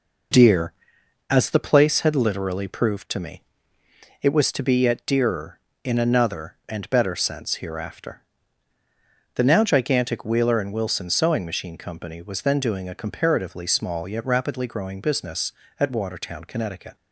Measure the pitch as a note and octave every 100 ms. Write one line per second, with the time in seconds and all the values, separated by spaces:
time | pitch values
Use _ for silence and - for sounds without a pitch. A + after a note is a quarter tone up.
0 | _ _ _ C3 A#2 F2+ E2+ _ _ _
1 | _ _ _ C3+ - - - C#3+ D3+ -
2 | D#3+ D3+ A2 G2 F#2+ F#2 G2 - A#2 G2+
3 | - - E2 D#2 _ _ _ _ _ _
4 | - _ C#3+ D3+ - - C3 B2+ B2 A#2+
5 | - C#3 B2 E2 E2 - _ _ - A#2+
6 | A#2+ B2 A#2 E2+ D#2+ _ - G#2 G2 B2+
7 | G2+ F2 - D#2 - - E2+ D#2+ E2 -
8 | - - _ _ _ _ _ _ _ _
9 | _ _ _ - B2 F3 A3 C#3 A#2+ B2+
10 | B2 A2+ - A#2 A#2 A#2 G2+ G#2+ A2 -
11 | F2+ - E3 C#3+ E2+ - F2 D#2+ - E2
12 | E2+ E2 F#2 F#2+ C#3 C#3+ B2+ F#2+ F#2 F2+
13 | G#2+ - E3 C#3 F2+ - F2 - G2 E2+
14 | F2+ A2 B2+ B2+ B2+ B2+ B2 A2 F#2+ F#2+
15 | D3+ C#3+ F2 E2 - _ _ _ C#3 A#2+
16 | F#2+ F2+ - E2 D#2 A#2 A2 F#2+ - -
17 | _